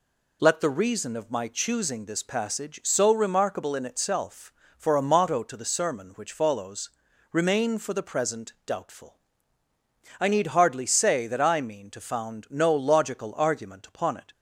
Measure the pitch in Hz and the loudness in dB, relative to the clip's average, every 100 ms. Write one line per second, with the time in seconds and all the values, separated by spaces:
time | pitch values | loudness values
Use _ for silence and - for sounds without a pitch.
0 | _ _ _ _ 156 165 160 135 233 233 | _ _ _ _ 4 4 -2 0 -2 -2
1 | 123 113 104 120 117 - - 233 170 117 | -4 -8 -4 -4 -4 -6 -4 -2 -4 -6
2 | 104 107 - 123 104 - 147 - - - | -8 -10 -6 -6 -4 -6 -8 -8 -2 4
3 | 208 220 202 185 202 185 147 139 127 - | 4 4 2 2 0 -2 -4 -4 -6 -6
4 | - 180 95 - - _ _ _ 160 147 | -4 -4 -4 -12 -20 _ _ _ 2 2
5 | 139 160 180 139 110 110 113 - 175 117 | 6 4 4 0 -4 -10 -6 -4 -4 -6
6 | 95 95 104 - 156 123 95 98 - _ | -12 -16 -16 0 0 0 -6 -12 -14 _
7 | _ _ _ 165 180 208 233 220 - 190 | _ _ _ 0 2 2 0 -4 -4 -6
8 | - 139 120 113 113 _ - 104 - - | -4 -4 -4 -6 -14 _ -8 -8 -8 -20
9 | - _ _ _ _ _ _ _ _ _ | -20 _ _ _ _ _ _ _ _ _
10 | - - 196 208 160 151 175 131 127 - | -20 -2 2 2 2 4 4 4 0 2
11 | 214 143 113 123 151 165 120 101 101 113 | 4 2 0 2 2 2 -4 -10 -18 -18
12 | - 120 113 110 - 139 165 151 131 156 | -6 -6 -6 -12 -10 0 2 2 4 4
13 | 147 123 113 104 156 147 101 95 - - | 4 -6 -10 0 0 0 -8 -16 -20 -4
14 | 165 104 - _ | -2 -2 -14 _